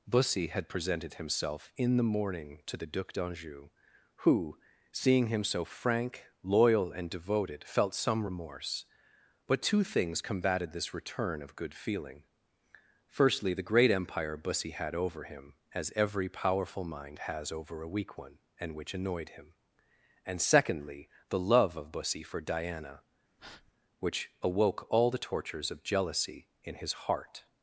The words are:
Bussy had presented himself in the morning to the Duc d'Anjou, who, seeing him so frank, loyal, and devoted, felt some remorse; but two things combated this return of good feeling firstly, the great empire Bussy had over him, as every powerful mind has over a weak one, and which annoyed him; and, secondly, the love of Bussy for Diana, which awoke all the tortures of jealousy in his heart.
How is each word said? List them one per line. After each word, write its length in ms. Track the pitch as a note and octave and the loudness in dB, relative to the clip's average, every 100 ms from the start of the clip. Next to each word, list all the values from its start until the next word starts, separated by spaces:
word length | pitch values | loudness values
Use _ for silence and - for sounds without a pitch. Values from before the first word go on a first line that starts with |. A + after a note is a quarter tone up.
| - | 4
Bussy 400 | A#2+ C3+ G2 E2 | 4 4 0 0
had 220 | G2 E2 | -2 -4
presented 460 | F#2 E2+ E2+ D#2+ | -4 0 -2 -4
himself 560 | - D#2 - D#2 D2+ - - | -8 -6 -2 -2 -4 -10 -2
in 200 | B2 B2 | 2 4
the 60 | |
morning 600 | A#2 G#2+ G2+ F2+ D2 D2+ | 4 2 0 -4 -8 -12
to 100 | - | -10
the 120 | - D#2+ | -8 -4
Duc 260 | E2+ F#2 | -4 -4
d'Anjou, 560 | - F2 E2+ E2 C#2+ C#2+ _ _ _ _ _ | -2 -2 -4 -10 -12 -16 _ _ _ _ _
who, 400 | E3+ A#2+ D#2+ - _ _ _ | 4 4 2 -8 _ _ _
seeing 360 | - C3+ C3 A#2 | 0 4 6 4
him 160 | A2 | 0
so 200 | G2+ F#2 | 0 -2
frank, 640 | E2+ - B2 A#2 B2 - - _ | -4 -2 0 2 0 -8 -18 _
loyal, 500 | - G#2 A#2 A2 F2 | 4 8 8 8 2
and 180 | E2+ F2 | -4 -6
devoted, 540 | F2 F2+ G#2+ F2+ D2 | -6 -2 0 0 -8
felt 300 | - - G2+ | -2 2 2
some 320 | - - A2 | 0 0 0
remorse; 600 | G#2 F2+ E2 C#2 - - - _ _ _ _ _ - | -2 -4 -8 -10 -8 -10 -10 _ _ _ _ _ -2
but 160 | C3 | 0
two 220 | - G#3 | 2 2
things 380 | G3 A#2+ F2 E2 | 4 2 2 -2
combated 500 | - G2 F#2+ F#2 E2+ | -4 0 2 0 -2
this 220 | E2 - | -4 -6
return 480 | E2+ - - G#2 D#2 | -6 -8 -4 -2 -2
of 140 | C#2+ - | -8 -8
good 180 | D#2+ | -8
feeling 500 | - - G2 C#2 C#2 _ _ _ _ _ - _ _ _ | -6 -4 -4 -6 -14 _ _ _ _ _ -20 _ _ _
firstly, 440 | - C3 - G2 | 4 4 4 0
the 100 | F2 | -2
great 280 | F2 A2+ B2 | 4 6 6
empire 480 | G2 F2 - D#2 D#2 | 4 0 -4 -4 -4
Bussy 320 | F2+ E2+ E2 | -4 -4 -4
had 260 | - D#2 E2 | -4 -4 0
over 280 | F2+ D#2+ | -2 -4
him, 320 | D2 C#2+ C#2 _ _ | -12 -14 -16 _ _
as 180 | F#2 - A2 | -6 -4 0
every 340 | G#2 G2+ F#2+ | 0 0 -4
powerful 560 | - G2 F#2+ F2+ - F2 | 0 2 2 0 -4 -4
mind 320 | D2+ C#2+ D2 | -6 -10 -10
has 340 | - D#2 D2+ | -8 -6 -6
over 300 | D#2+ D#2 D#2+ | -8 -8 -10
a 60 | E2 | -4
weak 280 | G2+ G2 - | -4 -4 -10
one, 220 | C#2 D2+ _ _ | -14 -18 _ _
and 160 | E2+ | -8
which 200 | D#2 D2 | -8 -8
annoyed 420 | F#2 F#2+ F2 D#2+ - | -6 -4 -4 -6 -14
him; 160 | D2+ _ _ _ _ _ _ _ | -20 _ _ _ _ _ _ _
and, 160 | - F2+ | -8 -4
secondly, 720 | - D3+ - E2+ D2 C#2+ - - _ | 6 6 6 -4 -6 -12 -16 -20 _
the 120 | F#2+ | -2
love 360 | F#2 A#2+ G2 D#2+ | 6 6 6 0
of 160 | D2+ | -8
Bussy 320 | D#2+ D2+ D#2+ | -6 -6 -8
for 160 | D#2 E2+ | -6 -8
Diana, 640 | D#2 E2 E2+ E2 D2 D2 _ _ _ _ - - _ _ _ _ | -4 -4 -4 -6 -10 -14 _ _ _ _ -20 -20 _ _ _ _
which 320 | F2+ - - _ | -4 -4 -10 _
awoke 480 | F#2 F#2 G#2+ - - | 0 4 4 2 2
all 220 | A2+ A#2+ | 4 4
the 80 | A#2+ | 2
tortures 540 | - F2 - D#2 D2+ | -2 -4 -4 -8 -8
of 100 | D#2 | -8
jealousy 640 | - G2 F2+ D2+ - C#2+ _ _ | 0 0 0 -2 -6 -8 _ _
in 100 | - | -12
his 180 | D#2 - | -8 -8
heart. 540 | - - D#2+ - - _ _ | -6 -2 -2 -2 -18 _ _